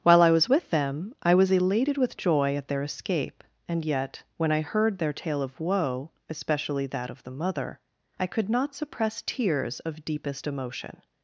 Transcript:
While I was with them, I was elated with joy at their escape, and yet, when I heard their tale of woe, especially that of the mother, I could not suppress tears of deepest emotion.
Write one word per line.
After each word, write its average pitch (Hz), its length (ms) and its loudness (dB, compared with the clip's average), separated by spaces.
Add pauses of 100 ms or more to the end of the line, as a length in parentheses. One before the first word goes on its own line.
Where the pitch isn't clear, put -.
While 170 200 8
I 165 80 8
was 165 180 4
with 294 220 2
them, 147 500 -2
I 175 140 6
was 185 160 4
elated 196 440 2
with 262 220 0
joy 143 400 2
at 143 140 -6
their 139 120 0
escape, 143 640 -4 (240)
and 170 160 -2
yet, 135 400 -4 (140)
when 160 120 2
I 156 120 2
heard 214 360 0
their 151 140 0
tale 147 300 -4
of 131 180 -6
woe, 160 500 -2 (200)
especially 143 560 -2
that 127 240 -6
of 123 140 -14
the 131 120 -12
mother, 143 440 -4 (380)
I 185 80 -2
could 196 220 -4
not 247 260 -2
suppress - 520 -4
tears 151 540 -2
of 156 260 -8
deepest 147 420 -6
emotion. 131 540 -8 (220)